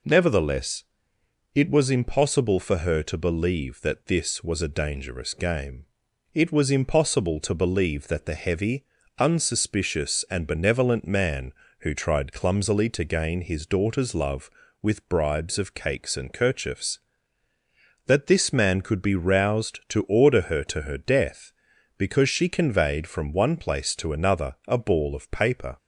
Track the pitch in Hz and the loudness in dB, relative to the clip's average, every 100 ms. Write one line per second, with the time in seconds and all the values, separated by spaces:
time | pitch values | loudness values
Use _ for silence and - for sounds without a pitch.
0 | 147 160 175 101 76 67 - - _ _ | 4 4 6 2 2 -2 -4 -10 _ _
1 | _ _ _ _ _ - 147 143 131 127 | _ _ _ _ _ 0 2 2 2 0
2 | 117 - 143 - 110 92 - 92 85 80 | 0 0 2 2 2 0 0 -2 2 0
3 | 76 85 87 82 87 87 65 - 78 - | -2 -2 -2 0 0 0 -4 -4 -6 -6
4 | - 90 - - 82 80 78 71 76 69 | -2 -2 0 -6 -6 -4 -4 -2 -4 -4
5 | 67 62 60 - 87 80 67 62 - _ | -10 -10 -10 -6 -4 -4 -6 -12 -20 _
6 | _ _ _ - 170 151 135 135 131 156 | _ _ _ -2 0 2 2 0 2 2
7 | 147 - 90 78 - 82 90 95 90 73 | 2 0 -2 -4 -4 -2 0 2 0 -2
8 | - 78 - 76 92 82 101 135 _ _ | -4 -6 -4 -6 -4 -2 -2 -4 _ _
9 | _ - 139 165 - 117 - 104 - 78 | _ 0 2 2 0 -2 -2 -2 -2 -4
10 | 71 - - 95 78 80 98 120 123 117 | -4 -6 -4 -6 -2 0 2 2 2 0
11 | - 98 90 67 65 - _ _ 80 71 | 0 0 0 -2 -8 -14 _ _ -6 -4
12 | - 76 69 - 92 98 98 104 117 - | 0 0 -2 -2 0 0 2 0 0 -2
13 | 80 82 80 90 85 78 73 95 107 139 | -2 -2 -2 -4 -4 -6 -2 0 0 0
14 | 127 85 69 69 - _ _ _ 107 104 | -2 -2 -2 -4 -10 _ _ _ -2 -2
15 | _ 85 76 78 82 - 95 - 78 67 | _ 0 2 0 -2 -4 -6 -6 -6 -6
16 | - - 64 - 123 131 - 65 - - | -6 -8 -8 0 0 0 -6 -6 -8 -10
17 | _ _ _ _ _ _ _ _ _ _ | _ _ _ _ _ _ _ _ _ _
18 | - 143 - 147 - 135 98 92 - 101 | 2 2 6 4 4 2 4 2 0 -2
19 | 101 95 87 95 101 107 110 - _ 107 | 0 0 4 4 4 0 -4 -12 _ -2
20 | - 107 143 117 - 78 67 80 71 69 | 2 6 6 6 2 -4 -2 -6 -6 -6
21 | - 135 76 - - _ _ _ _ _ | 0 2 0 -6 -20 _ _ _ _ _
22 | 98 - 139 - 180 - 151 95 73 73 | 0 2 2 2 -2 0 2 2 2 0
23 | 78 - 73 82 123 165 - 71 - - | -4 -6 -2 0 0 0 -2 -4 -4 -6
24 | 82 76 95 92 69 - - 127 113 85 | -4 0 2 2 -2 -8 -4 -2 2 2
25 | 73 71 - - 113 123 64 - | 2 -6 -8 -2 0 0 -8 -12